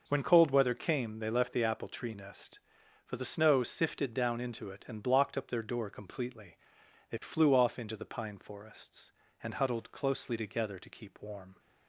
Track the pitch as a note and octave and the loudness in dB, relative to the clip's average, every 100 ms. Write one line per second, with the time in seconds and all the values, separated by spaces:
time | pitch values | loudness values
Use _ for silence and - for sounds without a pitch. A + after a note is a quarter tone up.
0 | _ D3 - E3+ D#3 C3+ B2 A#2+ - D3+ | _ -2 6 8 8 6 4 0 0 0
1 | A2+ A2 A2 A#2+ B2 B2+ A2+ A2+ G2+ - | -2 -4 -2 0 0 2 0 0 -6 -8
2 | A#2+ G2+ G2 - - - _ _ _ _ | -8 -8 -12 -12 -14 -14 _ _ _ _
3 | _ A#2+ B2+ - D#3+ C3+ A#2 - D#3+ - | _ -4 -4 4 6 6 2 0 -2 0
4 | C3 A#2 B2 A#2 B2 A2+ G#2 F#2+ - G#2+ | -2 2 0 0 -4 -6 -10 -10 -10 -6
5 | A2+ C3 C#3 - - A#2+ A2 A#2+ G#2+ - | 4 4 4 -2 -4 -4 -2 -4 -4 -8
6 | F#2+ - B2 A#2+ F#2+ _ _ _ _ _ | -12 -6 -6 -6 -18 _ _ _ _ _
7 | _ A2+ - - D#3 C3 A#2+ - A2 G#2+ | _ -8 -6 2 6 6 4 0 -10 -8
8 | - - A2 G2 - G2+ G#2+ - - - | -8 -6 -8 -10 -14 -14 -14 -16 -16 -16
9 | - _ _ _ A#2 - C3 A#2 - - | -18 _ _ _ -8 -2 -2 -2 -6 -4
10 | C#3 C3+ - A2+ G#2+ A#2 A2 F#2+ - - | -2 -2 -4 -4 -2 -2 -4 -6 -14 -14
11 | G2 - G#2+ G2+ F#2 F#2+ _ _ | -16 -12 -12 -12 -14 -20 _ _